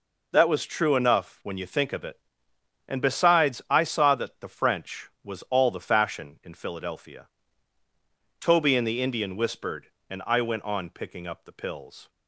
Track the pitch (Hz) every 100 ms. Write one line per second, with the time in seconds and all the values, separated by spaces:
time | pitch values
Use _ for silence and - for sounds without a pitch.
0 | _ _ _ 143 170 151 - - 156 135
1 | 123 107 - _ 101 95 90 143 143 90
2 | 80 - _ _ _ _ _ _ - 135
3 | 165 - 175 175 147 117 - 147 165 -
4 | 147 131 107 _ 98 - 131 95 - -
5 | - _ 101 92 - 127 127 92 - 110
6 | 104 - 76 76 90 82 98 85 85 80
7 | - 65 - _ _ _ _ _ _ _
8 | _ _ _ _ - 170 143 131 113 120
9 | 131 120 101 92 117 - 95 78 _ _
10 | _ 95 101 120 117 110 104 101 87 -
11 | 101 92 87 82 - - 92 78 67 -
12 | - _